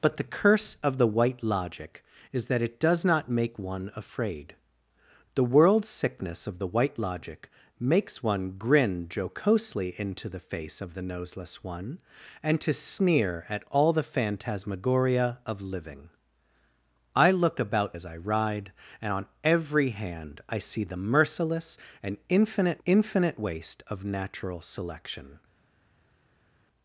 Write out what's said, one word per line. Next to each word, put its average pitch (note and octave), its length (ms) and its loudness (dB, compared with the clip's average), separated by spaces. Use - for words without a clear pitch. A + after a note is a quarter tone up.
But - 160 2
the - 60 -4
curse - 600 2
of C3+ 140 0
the B2+ 100 6
White A#2+ 360 2
Logic F2+ 600 -4
is A#2+ 140 -2
that A#2+ 160 0
it A#2 160 -4
does E3 260 2
not E3 240 2
make A#2 300 0
one F#2+ 360 -6
afraid. G2 600 -6
The C3 80 4
world E3 420 8
sickness - 640 -4
of F#2 100 -6
the F#2 100 -4
White A#2 320 0
Logic F2+ 500 -6
makes D3 420 0
one G2 360 -2
grin G#2 520 2
jocosely G2+ 880 0
into G2+ 300 -4
the F#2 120 -8
face D#2+ 420 -8
of F2 120 -10
the F#2 80 -8
Noseless F2+ 640 -8
One F#2+ 360 -8
and D#3 180 0
to D#3 120 0
sneer A2+ 760 0
at G#2 240 -6
all D3+ 220 4
the D#3 100 0
phantasmagoria A#2+ 1400 0
of G2+ 160 -6
living. E2 480 -10
I D#3 160 6
look F3 280 2
about G#2 380 0
as E2+ 120 -10
I E2 120 -12
ride G#2 560 -2
and G#2+ 120 -2
on G2 140 -4
every D3+ 480 2
hand E2+ 580 -8
I A2 100 -2
see G#2+ 260 -4
the F2+ 120 -6
merciless D3+ 800 -2
and - 140 -4
infinite F#3 560 2
infinite F#3 540 2
waste E2+ 500 -6
of G2 160 -6
natural F#2+ 560 -4
selection. D#2+ 760 -10